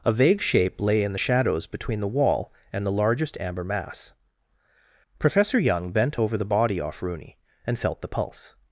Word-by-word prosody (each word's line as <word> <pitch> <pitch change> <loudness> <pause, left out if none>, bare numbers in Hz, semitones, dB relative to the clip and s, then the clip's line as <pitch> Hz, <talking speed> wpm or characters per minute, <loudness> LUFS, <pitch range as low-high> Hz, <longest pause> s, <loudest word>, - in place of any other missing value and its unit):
A 115 - +4
vague 135 - +4
shape 90 +2 +2
lay 105 +1 +3
in 100 -1 -2
the 95 - -3
shadows 125 -7 +1
between 110 -3 -5
the 100 - -2
wall 140 +7 +1 0.2
and 100 +1 -4
the 100 - 0
largest 115 +9 0
amber 90 -1 -5
mass. 100 -1 -6 1.0
Professor 205 - +4
Young 90 - +1
bent 120 +6 +1
over 110 0 +1
the 105 - -3
body 105 -2 +2
off 75 +1 -7
Rooney, 90 -3 -7 0.3
and - - -2
felt - - -3
the - - -7
pulse. - - -6
105 Hz, 185 wpm, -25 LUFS, 95-125 Hz, 1.0 s, A